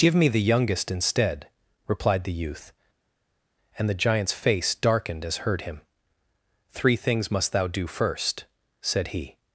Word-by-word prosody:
'Give 165 +1 +6
me 165 -4 +6
the 115 -3 +2
youngest 115 -3 +2
instead,' 90 -1 +1 0.4
replied 95 -2 +1
the 95 - -5
youth, 85 -4 -8 1.1
and 110 - 0
the 100 - 0
giant's 100 +1 +2
face 105 -9 +2
darkened 110 -8 0
as 85 - -2
heard - - -1
him. - - -10 0.9
'Three 125 -2 +3
things 115 -3 -1
must 95 -5 +1
thou 95 -2 +1
do 90 0 -4
first,' 80 - -2 0.3
said - - 0
he. - - -7
100 Hz, 150 wpm, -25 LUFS, 90-115 Hz, 1.1 s, Give